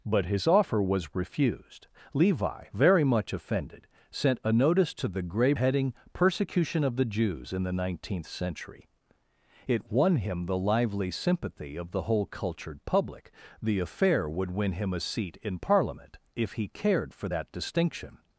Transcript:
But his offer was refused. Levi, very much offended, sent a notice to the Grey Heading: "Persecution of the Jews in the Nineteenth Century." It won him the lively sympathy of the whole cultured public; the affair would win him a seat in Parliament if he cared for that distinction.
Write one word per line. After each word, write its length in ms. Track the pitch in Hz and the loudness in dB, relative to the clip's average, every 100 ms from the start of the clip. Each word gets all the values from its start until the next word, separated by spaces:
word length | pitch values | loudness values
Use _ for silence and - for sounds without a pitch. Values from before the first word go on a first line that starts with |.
But 200 | 107 104 | 2 0
his 220 | 87 101 160 | 2 0 4
offer 340 | 190 196 110 | 4 4 0
was 340 | 95 95 90 | 2 0 0
refused. 720 | 92 90 - 135 78 - - - - - | -4 -4 0 0 0 -12 -20 -20 -20 -6
Levi, 520 | 135 196 135 90 - - | 2 2 4 -2 -4 -12
very 300 | 98 147 190 | 2 6 6
much 300 | 139 117 - | 4 2 0
offended, 540 | 92 - 104 73 - _ _ _ | -8 -2 -2 -2 -12 _ _ _
sent 300 | - 135 127 | -2 0 0
a 80 | 113 | 2
notice 420 | 113 139 175 175 | 4 4 4 0
to 120 | - 113 | -2 -4
the 140 | 90 | -2
Grey 320 | 90 98 127 | -4 2 2
Heading: 400 | 143 131 139 135 - - | 2 2 2 -2 -6 -18
"Persecution 720 | - 185 - 202 180 160 165 | 0 0 2 -2 0 0 0
of 120 | 143 120 | 0 0
the 100 | 127 | 0
Jews 480 | 104 113 73 71 | 2 0 0 -4
in 100 | 92 | -4
the 80 | 90 | -2
Nineteenth 540 | 92 92 87 - 95 - | -2 -2 -4 -6 -6 -6
Century." 600 | - 90 85 - - _ _ _ _ _ _ _ - - | -6 -6 -6 -12 -16 _ _ _ _ _ _ _ -14 -2
It 240 | 117 - | -2 0
won 240 | 110 180 160 | 2 4 2
him 320 | 95 87 87 | 0 -4 -2
the 100 | 92 | 0
lively 540 | 98 113 120 101 92 | 2 2 2 0 -4
sympathy 640 | - - 180 90 - 71 76 | -2 -2 -2 -4 -8 -10 -8
of 160 | 87 | -4
the 120 | 95 | -4
whole 220 | 87 110 101 | 0 0 0
cultured 580 | - 98 - - 73 - | -4 -6 -6 -10 -10 -2
public; 440 | 196 175 - - - - - | 0 0 -10 -18 -20 -20 -6
the 180 | 110 101 | -2 0
affair 480 | 87 - 190 135 78 | -2 0 2 2 0
would 220 | 82 95 | -2 -2
win 220 | 92 101 | 0 -2
him 220 | 87 98 | 0 -2
a 60 | 87 | -2
seat 380 | - - 92 - | -4 -6 -6 -6
in 160 | 107 92 | -8 -6
Parliament 580 | - 202 110 71 - - _ - | 0 2 2 -6 -16 -20 _ -6
if 180 | 113 | -4
he 140 | - 104 | -4 -6
cared 460 | - 208 170 76 | -2 0 0 -2
for 160 | - 95 | -8 -4
that 240 | 85 78 | -4 -4
distinction. 680 | - - - 170 - 73 71 _ | -8 -4 0 0 -2 -14 -16 _